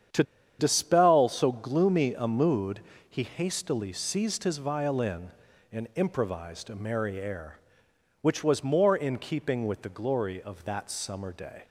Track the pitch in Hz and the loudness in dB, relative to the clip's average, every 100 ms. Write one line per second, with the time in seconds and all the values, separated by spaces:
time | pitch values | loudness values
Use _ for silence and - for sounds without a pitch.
0 | _ - - _ _ - 147 - - 170 | _ 0 0 _ _ -2 0 0 4 6
1 | 180 160 120 - 139 120 120 147 190 175 | 8 8 6 4 0 0 -2 2 4 4
2 | 131 - 117 113 165 120 95 101 - - | 2 0 -2 2 2 2 -2 -6 -12 -20
3 | _ - 117 - 175 - - 120 101 90 | _ -6 -6 -4 -6 -6 -4 -4 -4 -8
4 | - 196 220 - 190 147 139 147 147 131 | -4 -2 -2 -2 -4 -4 -4 -2 0 0
5 | 113 85 90 - _ _ _ 113 113 - | 0 -2 -10 -18 _ _ _ -10 -8 -2
6 | 185 139 104 85 85 85 - 101 107 113 | -2 0 -2 -4 -10 -14 -12 -10 -4 -2
7 | 107 95 101 92 78 - _ _ _ _ | -2 -4 -8 -8 -12 -18 _ _ _ _
8 | _ _ 151 - 151 139 135 160 202 196 | _ _ 0 2 2 2 2 4 4 4
9 | 143 127 - 156 - 123 110 98 104 92 | 0 -4 -4 -4 -2 -2 -2 -4 -8 -6
10 | 120 135 101 92 104 92 - 104 - - | -2 -2 -2 -6 -12 -10 -6 -6 -8 -10
11 | - 98 95 87 73 - - | -8 -8 -10 -10 -14 -14 -20